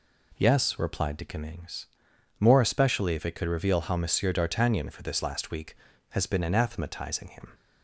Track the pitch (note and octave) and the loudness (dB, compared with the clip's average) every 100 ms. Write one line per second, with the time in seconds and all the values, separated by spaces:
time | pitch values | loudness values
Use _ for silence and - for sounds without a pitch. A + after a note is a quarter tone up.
0 | _ _ _ - A2 C3+ - - F2 - | _ _ _ 2 4 4 0 -2 -4 0
1 | D2+ D2+ D#2 D#2+ D2+ D#2+ E2+ - - _ | -4 -2 -8 -8 -8 -10 -12 -14 -16 _
2 | _ _ _ _ G#2+ C3+ A#2 - C3+ - | _ _ _ _ 6 8 6 2 2 2
3 | F#2 D#2+ F2 - E2+ E2+ F#2+ F2 E2 F2 | 0 0 -2 -2 -2 0 2 2 2 -2
4 | E2+ - F#2+ F2+ E2+ - A#2+ G2+ C#2+ - | 0 0 0 0 0 0 2 0 -2 -8
5 | - - D2 C#2+ - E2 D#2 - - _ | -6 -4 -4 -6 -6 -8 -8 -18 -20 _
6 | _ G#2 - F#2+ E2+ G2+ A#2+ - D2+ - | _ -4 0 0 2 2 2 -2 -6 -6
7 | D2 - - - - - _ _ | -8 -8 -10 -16 -20 -20 _ _